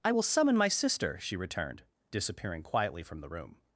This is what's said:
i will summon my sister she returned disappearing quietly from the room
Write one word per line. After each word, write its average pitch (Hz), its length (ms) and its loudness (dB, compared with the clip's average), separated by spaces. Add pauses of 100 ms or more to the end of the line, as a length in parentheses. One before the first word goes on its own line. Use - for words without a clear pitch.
i 220 80 4
will 233 120 4
summon 285 340 4
my 202 120 6
sister 104 520 0
she - 160 -6
returned 87 480 -6 (260)
disappearing 90 540 -6
quietly 101 400 -2
from 80 160 -12
the 73 100 -12
room 73 300 -10 (180)